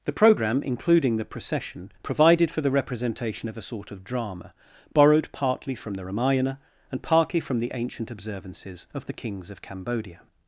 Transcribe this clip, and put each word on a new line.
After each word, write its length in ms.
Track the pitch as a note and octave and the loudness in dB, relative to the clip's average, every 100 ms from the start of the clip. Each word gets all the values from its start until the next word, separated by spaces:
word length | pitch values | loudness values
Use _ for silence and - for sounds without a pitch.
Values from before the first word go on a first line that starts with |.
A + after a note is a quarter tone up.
The 60 | - | -6
programme, 520 | - A3 F3+ A2 B2+ | 4 6 6 2 0
including 540 | - B2 - E3+ C#3 A2 | -2 -4 2 4 4 0
the 80 | |
procession, 640 | G#2 - - C#3+ - - F#2 _ | -4 -8 -4 -6 -6 -12 -16 _
provided 480 | - C#3 D#3+ E3+ E3+ | -6 4 6 6 2
for 120 | - | 0
the 100 | C#3 | 0
representation 760 | C3+ C3 A#2+ A#2+ G#2+ A#2 G2+ A2+ | 0 -2 -4 -4 -2 -6 -4 -8
of 100 | G#2+ | -8
a 40 | |
sort 300 | - G#2+ - | -10 -10 -10
of 120 | G2 | -14
drama, 480 | F#2+ B2 A2 F2+ F2+ _ _ _ _ | -8 -6 -6 -8 -14 _ _ _ _
borrowed 360 | D3+ D3 D3+ D3+ | 6 8 6 2
partly 440 | - C3+ B2+ - | -2 -2 0 -4
from 180 | B2 A2 | -8 -6
the 120 | F#2+ | -6
Ramayana, 560 | F#2 G#2 C3 C3+ C3 C#3 _ _ _ | -4 0 2 2 0 -4 _ _ _
and 120 | C3 | -8
partly 380 | - E3 D#3+ E3+ | 2 2 4 -2
from 180 | - B2 | -2 -2
the 120 | A#2 | -2
ancient 360 | B2 A#2+ - A2 | -4 -6 -4 -8
observances 800 | G#2+ G#2+ G2 F#2 F2 F#2+ F2+ - | -6 -6 -6 -8 -12 -12 -12 -10
of 140 | C#3 - | -10 -8
the 60 | |
kings 380 | - A#2 G2 F2 | -8 -6 -6 -10
of 100 | G2 | -12
Cambodia. 600 | - F#2+ F#2+ A#2+ F#2+ E2+ _ _ | -10 -10 -4 -4 -6 -14 _ _